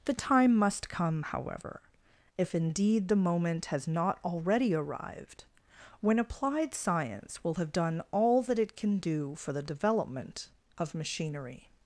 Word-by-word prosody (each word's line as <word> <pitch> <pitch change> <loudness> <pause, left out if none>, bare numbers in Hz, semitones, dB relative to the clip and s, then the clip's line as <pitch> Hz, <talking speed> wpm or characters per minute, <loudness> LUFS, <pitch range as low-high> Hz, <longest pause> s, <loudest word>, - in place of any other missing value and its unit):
The 285 - +1
time 255 -1 +6
must 205 -2 +2
come, 160 -3 -1
however, - - -8 0.6
if 180 -1 -1
indeed 195 +5 +2
the 215 - +4
moment 170 -3 +1
has 145 -1 -4
not 170 +4 0
already 185 +6 +2
arrived, 150 -2 -6 0.5
when 220 +1 +4
applied 275 +6 -1
science 135 - -3
will 165 -1 -1
have 170 -4 -3
done 165 -1 0
all 235 +5 +5
that 250 -1 0
it 220 -1 0
can 205 -2 0
do 155 -5 -3
for 150 -2 -7
the 145 - -3
development 150 - -2 0.3
of 170 -1 -4
machinery. 150 -5 -6
170 Hz, 145 wpm, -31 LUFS, 155-215 Hz, 0.6 s, time